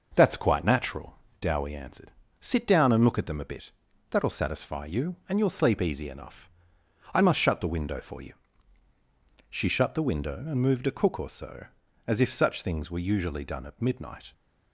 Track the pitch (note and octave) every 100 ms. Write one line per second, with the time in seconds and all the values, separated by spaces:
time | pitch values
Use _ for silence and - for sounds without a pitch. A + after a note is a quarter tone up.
0 | _ - D#3 - - D2 E2+ B2 - -
1 | - - _ _ F2 D2+ C#2+ D2 C2 -
2 | - - _ _ - A#3+ - F3 C3+ A2+
3 | A#2+ - F2 D2+ C#2+ C2+ - _ _ _
4 | _ G#3 B2 - D#2 D#2 - D2 D2+ F#2+
5 | E3 F3 - G3 G3+ - C#3 G#2 F2 C#2+
6 | D2 C2+ B1+ - - _ _ _ _ _
7 | - - F#3+ - - G#2 E2 D#2+ C#2+ C2+
8 | - C2 C2 - _ _ _ _ _ _
9 | _ _ _ _ _ - F#2+ - B2+ -
10 | D3 D2+ C#2+ C#2+ D3+ C3+ C3 B2+ C3+ -
11 | F#3+ - C#2 - - A#1+ - _ _ _
12 | - A2 B2+ - D3+ - - D#2+ D2 F2
13 | F2+ G#2 E2+ D2 C#2+ C#2 C2+ _ A#2+ B2
14 | B1 - - _ _ _ _